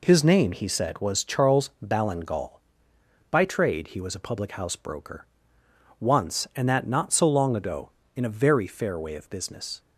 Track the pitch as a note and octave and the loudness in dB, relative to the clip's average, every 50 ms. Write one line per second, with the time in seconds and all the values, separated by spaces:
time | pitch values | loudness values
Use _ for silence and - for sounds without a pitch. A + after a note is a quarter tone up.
0 | - - F3+ D#3+ C#3+ D#3+ F#3 G3 C#3 F2+ F#2 - G#2+ F#2+ - - F2+ E2 E2 - | 8 6 6 8 8 6 6 6 4 2 0 -4 -6 -4 -2 -4 -4 -4 -4 -4
1 | G2+ G2+ G2 - - - - - C#3 C3+ C3+ C#3 C#3 - _ _ A2 G2+ A2+ G#2+ | -4 -2 -2 -2 -4 -2 0 2 4 4 4 4 2 -2 _ _ -4 -2 0 0
2 | A2 G#2+ F2+ E2+ E2 D#2+ D#2+ D2+ C2 - - _ _ _ _ _ _ _ _ _ | 0 -2 -2 -6 -6 -4 -6 -6 -6 -8 -12 _ _ _ _ _ _ _ _ _
3 | _ _ _ _ _ _ - D#3 F#3 F#3 - - F3+ C3+ E2+ D#2+ D#2 - - G2 | _ _ _ _ _ _ 2 2 2 2 2 0 0 2 0 -2 -8 -8 -10 -8
4 | F2+ F#2 - F#2+ - - A#2+ G2+ G#2 - - - F#2 F2 - - _ - D#2 C#2+ | -8 -8 -10 -10 -8 -8 -6 -6 -6 -8 -6 -8 -6 -6 -8 -8 _ -10 -10 -10
5 | - - - - - _ _ _ _ _ _ _ _ _ _ _ _ _ - _ | -10 -14 -16 -16 -16 _ _ _ _ _ _ _ _ _ _ _ _ _ -14 _
6 | - B2 C#3 C3+ F2+ D#2 - - - - _ - B2+ B2+ C3 B2+ - A2+ B2 D3 | 2 4 4 4 2 0 -6 -6 -6 -6 _ -2 0 2 2 0 0 0 -2 -2
7 | - - - - F3 D#3 C#3+ C#3 C3+ C3+ A#2+ G#2 F#2+ F#2+ D#2+ C#2+ - _ _ _ | 0 0 2 2 4 4 4 4 2 2 0 -2 -4 -4 -6 -6 -10 _ _ _
8 | _ _ _ B2 B2 A2+ G#2+ A2 C3+ D3 D3+ B2+ F#2+ F2+ - - A#2+ G#2 F2+ E2 | _ _ _ -6 -6 -6 -2 2 4 4 4 4 0 -4 -6 -6 -4 -4 -4 -4
9 | D#2+ D#2 D2+ D2+ - _ - F#2 - - - C#2+ - - - - _ _ _ | -6 -8 -8 -10 -12 _ -10 -10 -10 -10 -10 -12 -12 -12 -12 -14 _ _ _